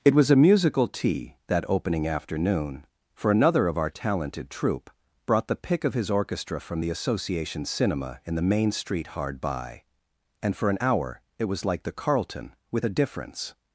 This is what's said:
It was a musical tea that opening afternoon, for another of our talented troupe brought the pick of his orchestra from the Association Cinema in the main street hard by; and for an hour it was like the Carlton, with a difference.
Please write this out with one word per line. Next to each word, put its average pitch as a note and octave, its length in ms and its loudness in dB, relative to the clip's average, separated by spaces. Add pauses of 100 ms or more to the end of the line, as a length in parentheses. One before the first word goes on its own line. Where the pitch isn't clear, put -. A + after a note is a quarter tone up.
It C#3 120 6
was C#3+ 160 6
a C#3+ 40 8
musical D#3+ 520 6
tea D2+ 480 -4 (100)
that F2 240 0
opening E2+ 380 0
afternoon, D#2 800 -2 (260)
for - 160 -2
another A#2+ 380 4
of D#2+ 100 0
our D#2 140 -2
talented D#2 580 -4
troupe F2 400 -4 (380)
brought A2 200 2
the - 80 0
pick - 280 -4
of B2+ 100 -2
his A2 160 -2
orchestra G2 500 -2
from E2 220 -6
the E2+ 100 -2
Association E2 760 -4
Cinema C#2 600 -2
in E2+ 120 -2
the E2 40 0
main G#2 300 2
street F2 380 -6
hard C#2+ 320 -6
by; B1 420 -6 (580)
and G2+ 140 -2
for G#2 160 0
an G2 80 -2
hour E2+ 420 0 (180)
it A#2 60 0
was F#2+ 200 -4
like F#2 160 0
the - 100 -6
Carlton, A2 640 -4 (180)
with A#2 140 -2
a A#2 60 0
difference. - 680 -4 (180)